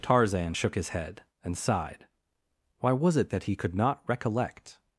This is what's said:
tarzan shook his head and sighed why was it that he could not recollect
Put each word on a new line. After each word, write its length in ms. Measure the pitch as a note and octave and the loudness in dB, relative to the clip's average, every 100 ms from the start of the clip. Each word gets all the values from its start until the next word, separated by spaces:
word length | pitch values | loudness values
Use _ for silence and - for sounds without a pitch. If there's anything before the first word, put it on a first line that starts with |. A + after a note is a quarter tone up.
tarzan 540 | - B2+ A2 F#2 E2+ | 4 4 4 2 -2
shook 220 | E2+ - - | -2 -2 -2
his 140 | F2 | -4
head 340 | F2+ D#2+ - - _ | -6 -6 -12 -20 _
and 140 | F2+ F2+ | -6 -4
sighed 480 | - G2 D#2+ - - _ _ _ _ _ _ _ | 0 0 -2 -10 -20 _ _ _ _ _ _ _
why 140 | B2 | 0
was 240 | C3 F3 D3+ | 2 2 2
it 120 | G2+ | 0
that 140 | F#2+ | -2
he 140 | - G2 | -2 -2
could 180 | G2 F2 | -2 0
not 260 | B2 - - | 0 0 -4
recollect 720 | A#2+ A#2+ A2+ A2+ - - - _ | -2 0 -2 -4 -8 -20 -20 _